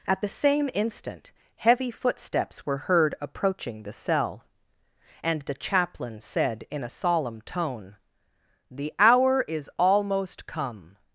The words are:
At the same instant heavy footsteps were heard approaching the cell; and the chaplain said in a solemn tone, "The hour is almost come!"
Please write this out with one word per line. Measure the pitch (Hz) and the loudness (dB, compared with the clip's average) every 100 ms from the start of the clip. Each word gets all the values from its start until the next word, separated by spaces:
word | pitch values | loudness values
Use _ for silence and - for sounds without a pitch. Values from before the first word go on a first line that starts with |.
| - | -2
At | 190 | -2
the | 202 | 0
same | - 285 294 285 | 2 4 4 0
instant | - 220 - - 87 - _ _ _ | 0 0 -2 -6 -10 -18 _ _ _
heavy | 226 247 254 | 4 4 0
footsteps | - 254 - - 143 104 - | 0 -2 0 -2 -2 -2 -6
were | - 139 | -4 -4
heard | - 175 156 - | 2 4 4 0
approaching | 143 - 196 190 135 110 | -10 -2 -2 0 -8 -8
the | 104 | -8
cell; | - - 156 110 101 _ _ _ _ _ _ _ - | -4 0 2 0 -4 _ _ _ _ _ _ _ -8
and | 165 160 | -4 -2
the | 139 | -4
chaplain | 135 - 190 175 - 123 107 | -6 0 0 0 -4 -8 -4
said | - 175 139 113 - | -2 0 0 -2 -8
in | 147 | -8
a | 120 | -4
solemn | - 180 170 131 113 | -2 2 2 0 -6
tone, | - 180 160 120 95 101 _ _ _ _ _ _ _ | -8 -4 -4 -4 -12 -20 _ _ _ _ _ _ _
"The | 131 147 - | -8 -6 4
hour | 214 247 262 262 196 | 6 6 4 0 -2
is | 156 139 - | -4 -6 0
almost | 185 208 202 196 190 - - | 4 4 2 -2 -4 -10 -10
come!" | 165 131 110 82 98 _ | -6 -4 -6 -16 -20 _